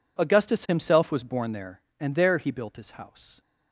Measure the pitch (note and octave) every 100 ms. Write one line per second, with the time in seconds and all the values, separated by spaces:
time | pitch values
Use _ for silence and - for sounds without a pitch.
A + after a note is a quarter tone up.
0 | _ - D#3+ G3+ - A3+ - E3+ - D#3+
1 | E3 C#3+ B2 B2+ A#2 G#2 F#2+ F#2 _ _
2 | C#3+ C#3+ F3+ F3 C#3+ B2+ G#2+ - - -
3 | G2 - - - _ _ _